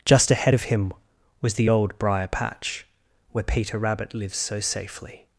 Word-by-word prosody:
Just 135 Hz, 0 st, +8 dB
ahead 130 Hz, 0 st, +5 dB
of 125 Hz, -, +3 dB
him 100 Hz, -5 st, 0 dB, 0.5 s
was 115 Hz, -4 st, 0 dB
the 115 Hz, 0 st, +3 dB
Old 105 Hz, -2 st, +3 dB
Briar 100 Hz, -3 st, 0 dB
patch -, -, -5 dB, 0.4 s
where -, -, -3 dB
Peter 110 Hz, -1 st, -2 dB
Rabbit 110 Hz, 0 st, -3 dB
lives 100 Hz, -4 st, -6 dB
so 105 Hz, -, -2 dB
safely. 105 Hz, -, -5 dB
110 Hz, 165 wpm, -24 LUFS, 100-115 Hz, 0.5 s, Just